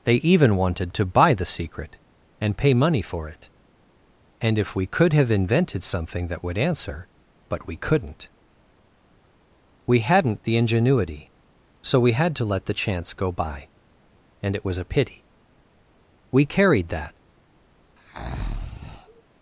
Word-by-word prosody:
They 120 -1 +4
even 145 - +5
wanted 90 -1 -2
to 105 - +1
buy 90 - +6
the - - -4
secret, - - -4 0.4
and 105 -1 -2
pay 140 -1 +4
money 135 - +2
for 80 -2 -9
it; - - -21 0.9
and 110 -2 0
if 105 - -2
we 95 -1 -2
could 165 - +3
have 145 -5 +4
invented 100 - 0
something 85 -1 -3
that 85 -1 -8
would 90 0 -6
answer 170 +1 -1 0.4
but - - -7
we - - -9
couldn't; - - -3 1.5
we 120 0 +4
hadn't 145 - +2
the 115 0 0
ingenuity, 115 - +1 0.5
so 130 - +3
we 120 0 +4
had 160 +6 +1
to 120 - -2
let 100 -2 -3
the 105 - -3
chance 95 -4 -3
go 95 -2 -3
by, 80 -5 -7 0.7
and 100 0 -3
it 105 - -7
was 90 -2 -2
a 90 - -7
pity. - - -3 1.0
We 140 +3 +4
carried 155 - +3
that - - -8
110 Hz, 140 wpm, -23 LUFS, 90-135 Hz, 1.5 s, buy